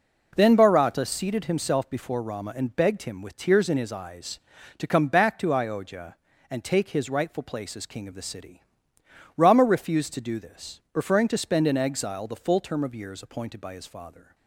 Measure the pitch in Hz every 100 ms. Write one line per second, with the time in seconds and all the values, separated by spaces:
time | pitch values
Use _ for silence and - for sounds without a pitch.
0 | _ _ _ - 214 226 220 170 131 -
1 | 127 - 190 214 - 160 - 135 - 127
2 | - 123 110 104 104 123 127 - 175 208
3 | - 95 98 - - 196 180 139 110 101
4 | 87 90 - - _ - - _ - 165
5 | 147 170 220 - 180 135 113 104 95 92
6 | 85 - _ _ _ 127 - 185 202 156
7 | 131 139 165 - - 117 101 107 - 113
8 | 98 92 - 95 - 90 _ _ _ _
9 | _ - - - 170 240 247 185 - 160
10 | 143 - 117 113 87 - - - _ 156
11 | - 196 226 220 - 165 156 135 135 135
12 | 107 95 110 117 - 180 - 156 139 120
13 | 98 92 - - 117 104 95 92 - 98
14 | 85 - _ _